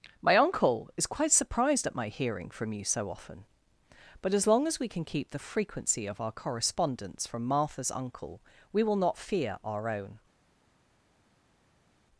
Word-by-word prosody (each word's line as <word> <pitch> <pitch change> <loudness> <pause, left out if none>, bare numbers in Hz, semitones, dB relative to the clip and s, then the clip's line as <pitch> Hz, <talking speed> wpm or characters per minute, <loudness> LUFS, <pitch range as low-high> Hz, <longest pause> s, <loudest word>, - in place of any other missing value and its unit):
My - - +6
uncle 430 +6 +4
is - - +3
quite 310 +1 -1
surprised 275 -2 +5
at - - -3
my 125 -4 -4
hearing 105 -6 -5
from 110 -2 -6
you 105 -1 -8
so - - 0
often; - - -14 0.8
but 190 +1 -1
as 205 +1 +3
long 230 +7 +6
as 325 -1 -1
we 250 - -2
can 175 -5 -6
keep 150 -3 -6
the 145 - -9
frequency 190 - -1
of 105 +3 -8
our 110 0 -4
correspondence 120 - -2
from 120 0 -7
Martha's 140 0 0
uncle, 130 -1 -9 0.3
we 210 - +3
will 210 -2 +2
not 175 -2 +1
fear - - -3
our 110 +1 -5
own. 105 0 -7
140 Hz, 160 wpm, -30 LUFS, -, 0.8 s, My